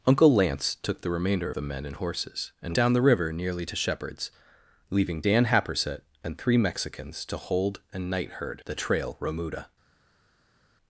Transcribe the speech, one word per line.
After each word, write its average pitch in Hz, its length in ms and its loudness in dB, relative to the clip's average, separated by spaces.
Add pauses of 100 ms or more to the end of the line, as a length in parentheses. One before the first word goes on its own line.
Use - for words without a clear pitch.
Uncle 139 280 8
Lance 90 480 2
took - 200 -4
the 90 80 -4
remainder 87 440 0
the - 80 -4
men 71 240 -6
and 71 120 -8
horses - 540 -6 (100)
and 82 140 -6
down 123 200 4
the 123 100 4
river 90 300 4
nearly 87 340 -4
to - 80 -10
Shepherd's, - 560 -4 (600)
leaving 87 320 0
Dan 107 260 4
Happersett 101 560 0 (200)
and 82 140 -6
three 120 220 2
Mexicans 76 680 -4
to 85 140 -6
hold 95 420 -2 (120)
and 90 180 -6
night 92 220 -4
herd - 340 -10
the 90 80 -6
trail 71 460 -2
remuda. 80 500 -6 (1200)